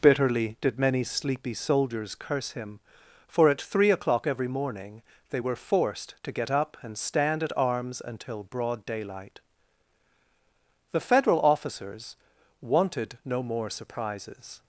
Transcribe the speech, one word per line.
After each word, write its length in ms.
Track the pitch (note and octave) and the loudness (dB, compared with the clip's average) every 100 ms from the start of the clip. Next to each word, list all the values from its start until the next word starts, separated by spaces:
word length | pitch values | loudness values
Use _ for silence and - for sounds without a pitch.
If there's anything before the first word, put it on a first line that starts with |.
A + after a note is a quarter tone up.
Bitterly 540 | D3+ C3+ C3+ A#2+ A2+ A2+ | 6 6 2 2 -2 -2
did 180 | C3+ A2+ | -2 2
many 240 | C3+ B2+ | 0 2
sleepy 500 | A#2+ - C#3+ C3 C3 | -2 -4 -4 -4 -6
soldiers 600 | A2 - C#3 C3 A2+ G#2+ | -8 2 2 2 -4 -8
curse 360 | - - C#3+ - | -12 -6 -6 -6
him, 280 | - G#2+ G#2 _ _ - _ _ | -10 -12 -14 _ _ -20 _ _
for 220 | - D#3 | 6 6
at 120 | C#3+ | 6
three 300 | - G3 G#3 | 0 4 4
o'clock 340 | F#3+ - A#2+ | 4 2 2
every 220 | D3+ B2+ B2+ | 2 -2 -2
morning 560 | C3+ C#3 G2+ G2+ A2 _ _ _ | -2 -4 -6 -12 -16 _ _ _
they 100 | C3 | -4
were 180 | B2 A#2+ | -2 -4
forced 600 | - F#3+ A#2+ G2+ - - | 0 2 2 -2 -14 -12
to 80 | - | -8
get 180 | B2 A#2 | -4 0
up 280 | C#3 D#3 - | 0 0 -6
and 160 | A#2+ G#2+ | -12 -8
stand 460 | - D3+ D3 D#3 | -2 0 0 0
at 80 | D#3 - | -2 0
arms 460 | B2+ B2 B2 B2 | 2 0 -4 -8
until 400 | - A2+ - G#2+ | -10 -10 -8 -10
broad 420 | G2+ B2+ A#2+ A#2 - | -6 -4 -2 -4 -4
daylight. 540 | A2 G2+ F#2+ G2 - _ _ _ _ _ _ _ _ _ _ _ _ _ _ _ | -6 -6 -10 -12 -20 _ _ _ _ _ _ _ _ _ _ _ _ _ _ _
The 100 | E3 | -4
Federal 380 | - B3+ C4 D#3+ | 4 4 6 4
officers 760 | D3+ D3 - - G2 G#2+ - - _ _ _ _ | 4 4 -2 -10 -12 -12 -16 -20 _ _ _ _
wanted 560 | A2+ D3 F#3+ - A2+ - C3 | 0 2 2 -2 -6 -10 -6
no 160 | B2+ | -4
more 280 | B2 A#2 A2 | -4 -4 -6
surprises. 880 | - A2 - A2 G#2 - - - - | -8 -10 -8 -6 -6 -12 -18 -20 -20